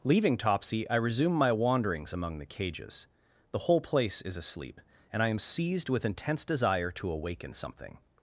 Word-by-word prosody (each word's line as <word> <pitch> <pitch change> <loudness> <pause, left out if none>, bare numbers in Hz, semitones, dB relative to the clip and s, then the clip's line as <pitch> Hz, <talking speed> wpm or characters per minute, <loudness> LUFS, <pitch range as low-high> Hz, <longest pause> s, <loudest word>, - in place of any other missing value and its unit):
Leaving 145 - +4
Topsy, 110 +1 0
I 120 - +1
resume 120 +8 +2
my 140 -7 +4
wanderings 110 -9 +1
among 85 -3 -6
the 70 - -12
cages. 90 +2 -6 0.5
The - - -5
whole 170 -2 +6
place 130 -10 +1
is 95 -1 -6
asleep, 85 - -3 0.3
and 105 - -3
I 115 - +4
am 110 -1 -1
seized 170 - +3
with 125 -3 0
intense 145 - -1
desire 95 - +1
to 95 -1 -6
awaken 85 +2 -7
something. - - -5
115 Hz, 175 wpm, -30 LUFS, 90-140 Hz, 0.5 s, whole